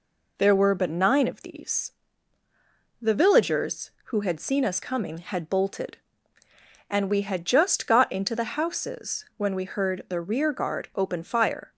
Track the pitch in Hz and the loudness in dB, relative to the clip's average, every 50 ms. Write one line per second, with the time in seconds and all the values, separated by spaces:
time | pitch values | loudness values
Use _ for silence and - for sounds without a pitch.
0 | _ _ _ _ _ _ _ _ 196 202 202 196 196 196 196 180 190 147 160 175 | _ _ _ _ _ _ _ _ 4 6 6 6 4 4 4 2 0 -2 2 2
1 | 185 202 254 294 262 - 214 - - - - - - - - - - - _ _ | 4 4 4 4 2 0 -2 -6 -14 -14 -14 -12 -10 -6 -6 -6 -6 -8 _ _
2 | _ _ _ _ _ _ _ _ _ _ _ _ _ _ _ _ _ _ _ _ | _ _ _ _ _ _ _ _ _ _ _ _ _ _ _ _ _ _ _ _
3 | 233 220 214 202 330 403 381 254 170 - 160 151 151 - - - - - _ _ | -2 0 2 4 4 6 6 6 6 4 0 0 0 -4 -6 -10 -12 -18 _ _
4 | _ - - 208 208 196 170 151 - - 269 285 262 202 180 - - - 262 254 | _ -4 -4 -2 0 -2 -4 -4 -4 -2 -2 0 0 -2 -2 -4 -6 -4 -4 -4
5 | 185 - 160 165 170 - 196 180 156 _ 202 190 190 196 - - 143 - - _ | -4 -4 -6 -10 -8 -6 -6 -6 -2 _ 0 0 0 0 -2 -8 -8 -8 -10 _
6 | _ _ _ _ _ _ _ _ _ _ _ _ - _ - _ _ _ 202 202 | _ _ _ _ _ _ _ _ _ _ _ _ -20 _ -20 _ _ _ -2 -2
7 | 196 185 202 202 202 196 196 175 175 - - 277 359 415 - - - - 226 240 | 0 0 0 -2 0 -2 -4 -4 -2 2 2 2 4 2 -2 -4 0 4 4 4
8 | 262 - - 190 196 - 240 220 226 208 - 294 320 339 330 - - - - - | 4 4 0 -4 -4 -4 -4 -4 -4 -4 -2 -2 -4 -2 -4 -6 -8 -8 -8 -8
9 | - - - - - _ _ _ 202 202 196 185 185 185 - 208 196 190 185 180 | -10 -10 -10 -10 -12 _ _ _ -4 -2 -2 -2 -6 -4 -2 -2 -2 -2 -2 -4
10 | - _ 180 175 170 180 214 262 302 311 269 - 143 143 156 143 - - _ - | -6 _ -6 -6 -2 -2 -2 0 0 0 0 0 -2 -2 -2 -6 -8 -8 _ -4
11 | 190 185 180 165 170 - - 233 226 175 - - - - _ | -2 -2 -2 -6 -6 -2 2 2 2 2 0 -6 -10 -16 _